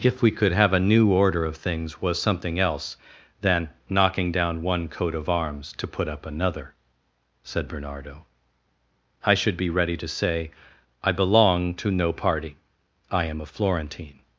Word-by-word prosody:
"If 125 +1 +2
we 115 - +7
could 105 -2 +2
have 100 +1 +4
a 95 - +5
new 105 +3 +5
order 95 -3 +3
of 80 0 -4
things 80 0 -5
was 85 -2 0
something 90 -4 -1
else 90 -6 -1 0.4
than 85 -5 +2 0.2
knocking 95 -2 +2
down 85 -2 -1
one 90 -2 -1
coat 85 +1 -3
of 80 +1 -5
arms 75 -4 -2
to - - -6
put - - -4
up - - -8
another," 80 +3 -4 0.7
said - - -4
Bernardo, 70 +1 -10 1.0
"I - - +6
should - - 0
be 90 -1 -1
ready 85 0 +1
to 80 - -8
say, 80 0 -2 0.5
'I - - +3
belong 95 -3 +4
to 100 +3 -2
no 85 -3 +1
party: 80 -4 -2 0.6
I 90 -3 +1
am 80 -1 -6
a - - -9
Florentine. 80 -4 -4
85 Hz, 165 wpm, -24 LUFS, 80-95 Hz, 1.0 s, we